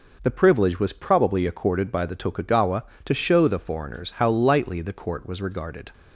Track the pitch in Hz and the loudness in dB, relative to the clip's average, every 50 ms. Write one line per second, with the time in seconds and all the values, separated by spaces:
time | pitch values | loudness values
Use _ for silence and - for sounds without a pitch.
0 | _ - - - - 135 - - - 190 165 120 98 92 87 87 104 98 - - | _ -20 -20 -4 -4 -4 2 6 6 6 6 6 2 2 2 0 -2 -4 -4 -10
1 | - - 196 175 123 95 98 95 87 85 - - - 101 90 90 98 98 - 87 | 0 2 4 4 4 2 2 0 -2 -2 -4 -2 -2 0 0 0 -2 -2 -2 -4
2 | 87 87 92 - - 101 - - 85 - 113 117 104 92 92 107 - - - - | -4 -4 -6 -6 -6 -6 -6 -6 -2 0 2 2 2 0 -2 -4 -6 -10 -20 -20
3 | - - 143 - - - 175 170 165 120 98 92 - - 80 78 76 67 57 62 | -4 -4 -4 -2 2 2 4 4 4 4 0 -2 -4 -6 -8 -6 -6 -10 -10 -12
4 | 87 - - - 120 117 113 117 120 131 143 147 - - 92 85 82 101 92 - | -12 -12 -2 0 2 2 2 4 4 4 4 2 0 -2 -6 -6 -6 -6 -8 -8
5 | - 90 85 - - - 92 90 98 92 98 85 80 82 - - - - - - | -8 -8 -8 -8 -8 -10 -8 -6 -6 -6 -6 -6 -8 -8 -12 -14 -16 -18 -20 -20
6 | - - - | -20 -20 -20